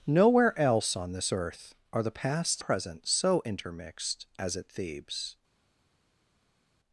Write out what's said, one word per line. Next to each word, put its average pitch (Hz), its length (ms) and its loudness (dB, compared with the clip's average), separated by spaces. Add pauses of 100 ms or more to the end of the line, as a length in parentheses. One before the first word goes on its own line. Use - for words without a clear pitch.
Nowhere 226 500 6
else 120 380 2
on 90 160 -6
this 92 200 -4
earth 90 440 -6 (180)
are 113 80 0
the 110 100 -2
past - 520 -4
present 92 460 -4
so 185 400 2
intermixed 85 800 -8 (120)
as 95 200 -4
at 87 100 -10
Thebes. - 720 -10 (1500)